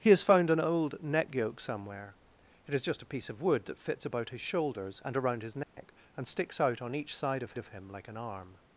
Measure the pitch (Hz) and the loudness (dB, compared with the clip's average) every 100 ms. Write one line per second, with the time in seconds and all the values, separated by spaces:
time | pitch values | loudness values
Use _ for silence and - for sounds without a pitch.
0 | 220 190 - 190 170 160 156 170 151 - | 10 8 10 6 8 4 4 2 0 -2
1 | 151 156 - 131 110 - - 107 101 101 | 0 0 0 -2 -2 -4 -8 -8 -8 -12
2 | 101 - _ - - - - 139 - - | -14 -20 _ -20 -20 -20 -4 -2 -2 -6
3 | - 131 - 107 175 131 - - - - | -6 -8 -8 -2 2 2 0 -8 -6 -6
4 | 147 123 117 123 - 180 151 107 95 98 | -4 -4 -6 -8 -4 -2 -2 -4 -8 -8
5 | 135 131 127 120 113 135 - - - - | -4 0 0 -2 -6 -8 -10 -12 -20 -20
6 | - - 127 - 180 - 143 117 120 143 | -16 -10 -6 -4 -4 2 0 2 -4 -6
7 | 147 - 139 135 123 123 - 101 95 98 | -6 -4 -2 -2 -4 -8 -10 -14 -12 -12
8 | - 110 117 95 92 95 _ | -12 -10 -8 -10 -12 -20 _